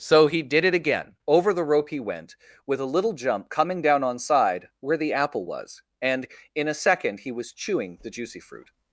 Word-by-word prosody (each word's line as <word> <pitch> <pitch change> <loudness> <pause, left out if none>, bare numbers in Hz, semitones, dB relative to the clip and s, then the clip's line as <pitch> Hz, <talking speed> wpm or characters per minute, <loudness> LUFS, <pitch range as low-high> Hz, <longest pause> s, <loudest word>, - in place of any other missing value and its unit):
So 155 0 +8
he 165 +2 +1
did 155 +4 +3
it 185 - +5
again. 170 -4 0
Over 180 +8 +5
the 175 -2 -1
rope 150 -1 +2
he 150 - -6
went, 425 - -9 0.3
with 135 -1 -2
a 135 - -3
little 185 +12 0
jump, 165 - -3
coming 170 +3 -1
down 145 -2 +4
on 125 -1 -1
side - - +1
where 150 +5 -1
the 155 -1 -2
apple 145 +1 -1
was, - - -11 0.2
and, 130 0 0 0.3
in 150 0 -1
a - - 0
second 150 - +1
he 130 - -9
was 120 0 -8
chewing 90 -8 -5
the 115 - -11
juicy 120 +1 -10
fruit. - - -20
150 Hz, 215 wpm, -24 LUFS, 130-165 Hz, 0.3 s, So